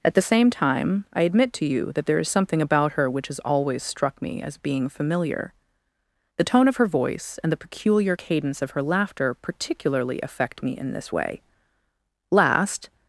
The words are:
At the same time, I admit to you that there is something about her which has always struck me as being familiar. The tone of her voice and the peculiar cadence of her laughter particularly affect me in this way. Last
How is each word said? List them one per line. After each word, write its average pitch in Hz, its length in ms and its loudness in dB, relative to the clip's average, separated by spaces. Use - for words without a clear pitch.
At 170 120 2
the 190 60 6
same 233 280 4
time, 170 640 0
I - 80 0
admit 214 320 2
to - 120 -4
you 135 280 -2
that 147 120 -4
there 156 140 2
is 156 100 -4
something 185 320 0
about 151 320 2
her 139 160 0
which 135 180 -4
has 135 140 -10
always 139 440 -2
struck - 380 -4
me 151 200 -6
as - 140 -10
being 135 320 -2
familiar. 160 640 -4
The 175 60 2
tone 254 240 6
of 262 100 0
her 240 80 4
voice 135 580 -2
and 160 80 2
the - 100 -4
peculiar 208 540 0
cadence 147 480 -2
of 135 100 -4
her 143 120 -2
laughter 156 500 0
particularly - 880 -4
affect - 400 -4
me - 160 -4
in 135 160 -8
this - 200 -8
way. - 320 -4
Last 185 580 2